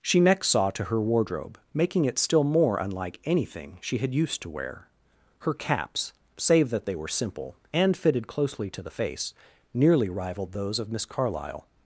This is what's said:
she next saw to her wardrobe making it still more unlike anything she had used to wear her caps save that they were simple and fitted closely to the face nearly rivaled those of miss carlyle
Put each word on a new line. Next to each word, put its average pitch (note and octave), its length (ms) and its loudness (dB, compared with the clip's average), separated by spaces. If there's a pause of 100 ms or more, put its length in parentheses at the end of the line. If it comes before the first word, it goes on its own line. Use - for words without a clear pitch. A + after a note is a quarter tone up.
she - 180 4
next F#3 300 4
saw G2 220 4
to G2 140 -4
her A2+ 140 0
wardrobe A2 600 0 (140)
making E3+ 320 0
it B2 120 -2
still D#3 260 4
more C#3+ 340 4
unlike F#2 460 -6
anything F2 580 -2
she - 180 -4
had C3 140 -2
used D#3 280 -2
to - 80 -10
wear C#2 380 -8 (520)
her D#3 140 -2
caps - 600 -4 (240)
save D#3+ 340 4
that A2 140 -2
they F#2+ 100 -2
were D#2 120 -6
simple C#2+ 480 -6 (160)
and F#3 240 2
fitted C3 320 2
closely C3 440 -4
to - 100 -10
the E2+ 80 -10
face - 440 -6 (400)
nearly C3 360 4
rivaled F#2 420 -6
those G2+ 280 -4
of G#2+ 120 -6
miss A2+ 140 -6
carlyle D2+ 600 -4 (180)